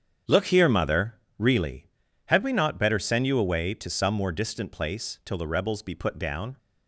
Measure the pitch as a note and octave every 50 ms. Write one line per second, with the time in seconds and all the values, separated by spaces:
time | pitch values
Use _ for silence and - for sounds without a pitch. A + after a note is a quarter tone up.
0 | _ _ _ _ _ - C3+ G3 - - F3+ F3+ F3+ D3 A2+ F#2 D#2+ C#2+ D2+ E2+
1 | G2+ A#2 - _ _ _ _ - G#2 B2+ C3 G#2 E2+ C#2 C2 C2 _ _ _ _
2 | _ _ _ _ _ - D#3+ G3 A3 C4+ C4 G#3 D#3 D3+ - F#2 G#2 G#2+ A2 G2+
3 | - - A#2 A#2+ C3 C3 C3+ B2 G#2 F2+ F2 E2 E2 F#2 A2 - - F2+ - -
4 | G2 F#2+ G#2+ G#2 G2 F#2+ E2 F#2 A2 - - - G#2 - - - D#2+ D#2 F2+ A2+
5 | - - - _ _ - G2+ F2 E2 D2+ E2 F2+ F#2+ A2 A2 G2 - - E2+ -
6 | - A2 - D#2+ E2+ D2+ C#2+ D#2+ G2+ B2 C3 _ _ _ _ _ _